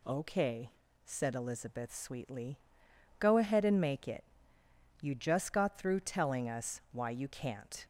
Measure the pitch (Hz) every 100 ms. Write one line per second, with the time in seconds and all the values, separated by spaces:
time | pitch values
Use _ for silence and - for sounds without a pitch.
0 | - 139 160 190 139 117 123 _ _ _
1 | - - 139 123 123 120 113 - 120 -
2 | - 123 - 127 120 139 _ _ - -
3 | - - 208 226 208 214 208 196 156 139
4 | - - _ - - - _ - - -
5 | 143 127 156 180 - 202 202 - 185 190
6 | - 185 147 131 120 117 - - - 120
7 | 120 120 139 - 143 104 - -